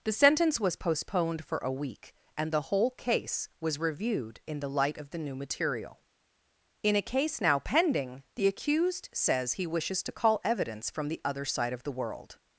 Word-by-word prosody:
The 220 - 0
sentence 290 +5 +6
was 190 -5 +1
postponed 165 -1 -1
for - - -3
a 130 - -3
week, 130 -3 -7 0.2
and 155 +1 -1
the 155 -1 +1
whole 200 - +2
case 245 -1 -1
was 160 -3 -1
reviewed 160 - -2
in 150 -2 -5
the 140 -1 -4
light 140 +1 +1
of 145 -2 -11
the 170 - -6
new 145 -4 -5
material. 140 0 -3 0.8
In 210 0 +4
a 205 - +4
case 275 +3 -1
now 145 -5 +5
pending 190 - +1
the 200 -4 +3
accused 320 - 0
says 125 -1 +2
he 185 - -3
wishes 170 +3 -1
to - - -5
call 220 -2 +3
evidence 115 - -1
from 150 -1 -4
the 160 - -4
other 140 0 -3
side 120 -2 0
of 125 - -10
the 145 - -3
world. 130 0 -7
160 Hz, 190 wpm, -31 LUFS, 140-220 Hz, 0.8 s, sentence